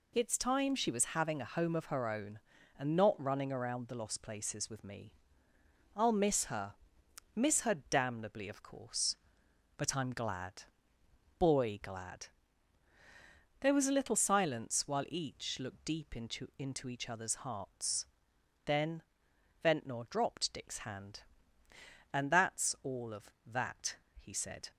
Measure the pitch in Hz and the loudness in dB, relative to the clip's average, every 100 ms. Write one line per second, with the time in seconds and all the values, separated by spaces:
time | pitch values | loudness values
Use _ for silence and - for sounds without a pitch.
0 | _ 233 226 - 240 269 269 269 - 120 | _ -2 0 0 2 2 2 0 0 2
1 | - 165 160 156 113 - 170 160 - 143 | 2 4 2 0 -2 0 2 0 0 -2
2 | 113 107 104 107 _ - - - 143 165 | 0 -2 -6 -12 _ -20 -20 -6 0 6
3 | 202 - 139 135 135 135 123 123 117 123 | 6 6 0 0 0 -2 -2 -4 -6 -6
4 | 110 - - 107 - 107 - 104 98 98 | -6 -6 -8 -6 -6 -6 -8 -8 -10 -12
5 | 107 - _ _ _ _ _ _ _ 202 | -14 -20 _ _ _ _ _ _ _ 2
6 | 233 214 208 202 - 110 101 - - _ | 4 4 4 2 0 -4 -6 -10 -20 _
7 | _ - _ - 285 269 233 180 - 139 | _ -20 _ 0 2 4 2 -2 2 2
8 | 127 117 110 110 98 - - - 101 - | 2 -2 -8 -8 -10 -10 -14 -16 -8 -2
9 | - - _ _ _ _ _ - 143 139 | -2 -2 _ _ _ _ _ -4 -2 -2
10 | 127 120 113 92 92 - - _ _ _ | -2 -2 -4 -4 -8 -12 -20 _ _ _
11 | _ _ _ _ 175 143 117 104 - 95 | _ _ _ _ 4 6 4 -2 -10 -10
12 | 92 113 - _ _ _ _ _ _ _ | -10 -12 -16 _ _ _ _ _ _ _
13 | - - - - _ _ 269 285 269 277 | -20 -20 -20 -20 _ _ 4 6 4 2
14 | - 220 - 202 175 117 110 - - 139 | 2 2 4 4 2 -2 -2 -2 0 -2
15 | - 165 139 - - - 127 - - 160 | -2 -4 -6 -6 -8 -6 -6 -8 -4 -4
16 | 147 123 117 - 131 - 135 127 131 120 | -4 -10 -8 -8 -10 -8 -8 -6 -8 -8
17 | - 113 113 - 139 104 92 _ - - | -8 -6 -4 -4 -4 -8 -8 _ -2 -2
18 | - _ _ _ _ _ - 147 156 165 | -4 _ _ _ _ _ 0 2 2 -4
19 | _ _ _ _ _ _ 165 156 135 120 | _ _ _ _ _ _ 4 4 0 -8
20 | 120 208 240 - - - - - - 98 | -4 0 0 0 -4 -4 -10 -10 -8 -8
21 | 101 - - _ _ _ _ - - - | -10 -16 -20 _ _ _ _ -20 -20 -20
22 | _ 139 139 170 190 - - - 139 127 | _ -2 6 6 6 2 -2 -2 -6 -4
23 | 117 104 - _ 117 123 113 - - - | -6 -8 -12 _ -6 -4 -2 -4 -8 -8
24 | _ - - - 190 - - | _ -20 -8 -6 -6 -8 -12